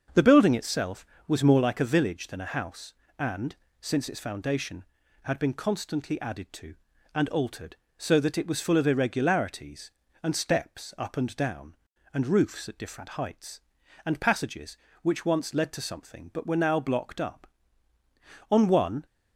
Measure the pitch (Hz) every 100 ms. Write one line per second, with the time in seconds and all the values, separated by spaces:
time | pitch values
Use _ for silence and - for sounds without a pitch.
0 | _ - 156 294 202 117 - - 95 95
1 | - - - 151 139 135 123 - 123 160
2 | 117 87 - 95 92 143 87 - - _
3 | _ - 135 95 135 - _ _ - 147
4 | - - 117 101 139 139 - 90 - _
5 | _ _ - 135 143 131 - 202 - 151
6 | - 151 123 104 92 - 82 78 _ _
7 | _ 156 151 165 123 - - - _ _
8 | - 156 147 165 165 147 - 165 147 131
9 | 127 127 143 185 98 - 73 71 - _
10 | _ _ 165 151 - 170 - - - -
11 | 120 - 123 - 139 73 71 - _ _
12 | _ 139 127 202 117 - - - 104 -
13 | 95 - 107 - - - _ _ _ -
14 | 165 156 - 214 139 80 73 - _ _
15 | 170 160 170 160 - - 160 - - -
16 | - 80 85 160 - 165 160 156 135 123
17 | - - 135 - - _ _ _ _ _
18 | _ _ - - _ 220 202 180 87 120
19 | - _ _